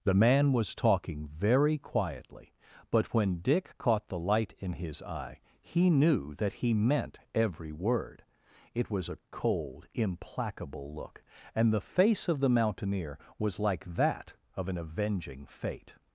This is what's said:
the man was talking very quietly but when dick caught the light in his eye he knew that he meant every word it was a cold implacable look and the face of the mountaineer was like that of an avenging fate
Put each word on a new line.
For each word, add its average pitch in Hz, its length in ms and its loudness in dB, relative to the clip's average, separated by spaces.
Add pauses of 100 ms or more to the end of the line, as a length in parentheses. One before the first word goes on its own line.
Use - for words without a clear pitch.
the 95 120 2
man 135 360 6
was 120 220 0
talking 87 540 0
very 120 500 2
quietly - 760 -6 (360)
but 113 240 2
when 98 280 2
dick 147 360 0
caught 113 300 0
the 95 100 -6
light 101 400 0
in 90 160 -4
his 76 300 -6
eye 73 380 -8 (200)
he 180 300 2
knew 135 420 2
that 101 200 -2
he 120 200 0
meant 113 460 0 (160)
every 87 360 -2
word 80 520 -4 (500)
it 120 160 -2
was 92 200 -2
a 80 100 -8 (100)
cold 78 640 -2
implacable 87 1000 -4
look - 280 -12 (300)
and 113 180 4
the 107 100 2
face - 460 2
of 156 120 0
the 135 100 2
mountaineer 101 680 0 (180)
was 107 220 -2
like 101 260 -2
that 110 480 -2 (220)
of 92 140 -4
an 90 80 -2
avenging 82 680 -4
fate - 480 -8 (220)